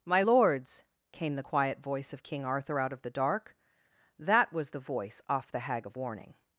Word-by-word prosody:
'My 180 +2 +5
Lords,' 195 - +5 0.3
came 155 -4 -3
the 135 - -4
quiet 140 0 +1
voice 140 0 -3
of 140 - -12
King 145 -3 -7
Arthur 140 +3 -2
out 130 0 0
of 130 -1 -10
the 120 - -7
dark, 140 - -1 0.6
'that 210 +6 +5
was 155 -3 -3
the 145 - -8
voice 125 -5 -4
off 135 -1 -1
the 125 - -3
Hag 120 -3 -4
of 110 +6 -13
Warning. 125 -6 -8
140 Hz, 200 wpm, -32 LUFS, 130-155 Hz, 0.6 s, My